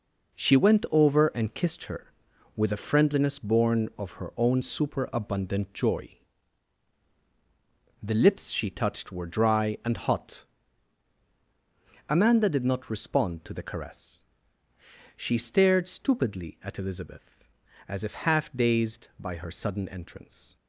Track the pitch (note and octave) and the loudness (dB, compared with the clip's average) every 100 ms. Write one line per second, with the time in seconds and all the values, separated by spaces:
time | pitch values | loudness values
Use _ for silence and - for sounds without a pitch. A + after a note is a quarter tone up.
0 | _ _ _ - - C3+ F#3+ G#3+ - D#3 | _ _ _ -8 2 4 6 4 2 4
1 | D3+ D3 D#3 A2+ G#2+ - F3 - - E2 | 4 4 2 0 -4 -2 -4 -4 -6 -10
2 | - _ _ _ _ - G#2+ G#2 - D3 | -10 _ _ _ _ -2 0 0 0 2
3 | D3+ C#3 C#3+ - G#2 A2+ A#2 A#2 A2 - | 4 2 0 -2 0 2 4 2 -2 -6
4 | G2 - F2 - A#2+ B2+ B2+ - D3 - | -10 -8 -10 0 2 2 0 -2 -2 -2
5 | B2+ A#2+ G#2+ G2 F#2+ G2 G2+ - A#2 F2 | -2 -4 -2 -4 0 -2 -2 0 0 0
6 | - - _ _ _ _ _ _ _ _ | -6 -20 _ _ _ _ _ _ _ _
7 | _ _ _ _ _ _ _ _ _ _ | _ _ _ _ _ _ _ _ _ _
8 | G2+ A2 E3 - - - G2+ - G#2+ - | -2 6 6 4 -4 -2 -4 -2 -2 -2
9 | - F2+ F2 G#2 A2 A2 G#2+ G#2+ A#2+ A2+ | -8 -8 -4 2 2 4 0 -2 -4 -2
10 | - - - - - _ _ _ _ _ | -2 -2 -4 -18 -18 _ _ _ _ _
11 | _ _ _ _ _ _ _ _ _ - | _ _ _ _ _ _ _ _ _ -20
12 | - D#3 A3 A#3 G#3 C#3+ B2+ B2+ - A2 | -2 2 4 4 4 2 0 0 -2 -6
13 | - C#3 G2 E2 - F2+ - F2 D2 - | 0 0 0 -4 -8 -10 -8 -8 -8 -12
14 | - - _ _ _ _ _ _ - - | -16 -16 _ _ _ _ _ _ -20 -20
15 | - - - A#2+ - - F#3+ F#3 F3+ - | -20 -12 -2 -2 0 2 4 4 0 -4
16 | - C4 A2+ G2 E2+ - G2+ - F#2+ F#2 | -2 0 -2 -4 -10 -10 -10 -6 -6 -6
17 | D#2 D2+ _ _ _ _ _ - - G2+ | -8 -12 _ _ _ _ _ -20 -10 -6
18 | G#2 - E3 D#3 - B2 A#2+ A#2 A2 - | -6 -4 -2 -2 -2 0 2 2 0 -6
19 | - - F#2+ E2+ E2+ - G#2+ G2 F#2 F#2 | -14 -12 -10 -8 -6 -4 -2 -2 -6 -8
20 | F2 - - - - - | -12 -16 -18 -16 -16 -18